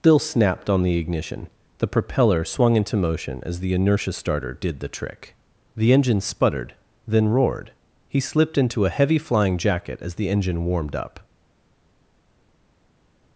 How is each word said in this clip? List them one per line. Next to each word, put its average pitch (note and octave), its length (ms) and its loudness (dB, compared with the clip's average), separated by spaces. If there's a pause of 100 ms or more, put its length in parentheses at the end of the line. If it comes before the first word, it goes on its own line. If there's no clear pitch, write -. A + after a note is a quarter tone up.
Bill D#3+ 140 8
snapped G#2 500 0
on G2 140 2
the F2+ 160 2
ignition. E2 500 -6 (300)
The - 80 -2
propeller G#2+ 580 2
swung A#2 320 2
into G#2+ 220 0
motion E2 480 -2
as F2 140 -6
the F#2 160 -2
inertia G2 380 2
starter C2+ 400 -4
did D2+ 260 -6
the C#2+ 80 -8
trick. - 480 -12 (420)
The A2+ 160 4
engine B2+ 280 4
sputtered, C#2+ 520 -2 (320)
then A2 220 2
roared. G#2+ 460 0 (360)
He - 100 0
slipped D#3 380 0
into A#2+ 280 2
a F#2 40 2
heavy C#3 300 2
flying G2+ 400 0
jacket F2 420 -2
as F2 140 -8
the G2+ 140 -4
engine F#2 360 0
warmed E2 300 -2
up. - 240 -10 (2250)